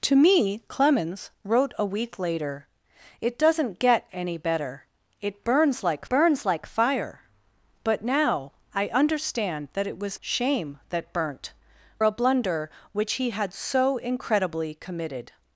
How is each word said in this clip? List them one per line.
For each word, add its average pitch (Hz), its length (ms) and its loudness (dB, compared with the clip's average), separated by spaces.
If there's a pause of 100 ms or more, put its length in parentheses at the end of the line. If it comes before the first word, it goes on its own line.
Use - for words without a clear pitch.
To - 120 2
me 269 520 4
Clemens 202 600 0 (140)
wrote 247 340 2
a 208 80 0
week 214 320 -4
later, 151 520 -4 (500)
"It 240 180 -2
doesn't 302 420 2
get 247 340 2
any 180 240 -4
better; 151 480 -4 (360)
it 202 220 -6
burns 277 400 2
like 165 240 -2
burns 302 380 2
like 175 200 0
fire." 226 560 -2 (640)
But 220 180 0
now 240 480 0 (240)
I 202 140 -2
understand 226 840 -2
that 196 160 -4
it 185 120 -8
was 196 200 -6
shame 208 720 -4
that 170 240 -6
burnt, 156 400 -4 (500)
a 214 80 4
blunder 214 580 0 (220)
which 208 220 -2
he 254 180 -2
had 196 200 -4
so 262 460 0
incredibly 185 760 -2
committed. 160 560 -8 (240)